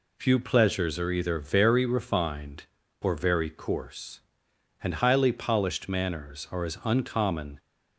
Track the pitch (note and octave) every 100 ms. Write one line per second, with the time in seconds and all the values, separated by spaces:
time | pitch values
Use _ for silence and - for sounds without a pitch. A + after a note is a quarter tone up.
0 | _ _ - B2+ - B2 G#2+ - E2+ D#2+
1 | F2 F2+ F2 E2 C#2+ G2 A2 B2 B2+ B2
2 | - G2 E2 D2 D2 D2 - _ _ _
3 | G2 D#2 F2+ F2 D#2+ - - E2 C2 -
4 | - - _ _ _ _ _ _ G2 D#2+
5 | B2 C#3 C3 - - A2 F#2+ - - F#2+
6 | F#2 E2 D2 C#2 - F2+ E2+ - A2+ B2
7 | B2+ A2+ G#2 D#2+ D2 C#2+ _ _ _